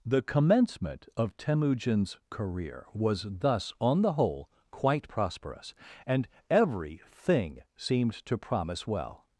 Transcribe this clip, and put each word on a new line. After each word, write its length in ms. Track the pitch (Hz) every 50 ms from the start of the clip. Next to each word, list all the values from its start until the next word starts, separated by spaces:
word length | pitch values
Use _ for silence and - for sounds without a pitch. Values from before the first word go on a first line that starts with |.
| _
The 180 | 113 127 135 123
commencement 840 | - - 147 143 165 208 247 247 - - - 92 78 67 - - - _
of 220 | - 117 101 _
Temujin's 800 | - - - 151 151 151 143 135 120 - 123 110 104 98 - - _ _ _
career 580 | - - 107 95 87 90 85 73 62 64 - - -
was 320 | 101 107 110 104 92 98 104
thus, 420 | 101 90 139 139 123 101 - - - _
on 220 | 117 120 143 185
the 120 | 214 208 156
whole, 360 | 151 131 92 71 69 71 _ _ _ _ _
quite 380 | - - - 135 147 147 -
prosperous, 640 | - - 110 104 87 - - - 78 - - - - - _ - - - - -
and 220 | - 131 135 120 - _ - _ _
every 520 | 160 208 233 170 117 92 80 73 80 92 - -
thing 520 | _ - - - 180 131 92 80 - - - _ _
seemed 360 | - - - 127 123 123 117 110 - _
to 120 | - 127
promise 480 | 107 - - 127 101 85 82 90 - -
well. 400 | - 107 90 67 55 - - _ _ _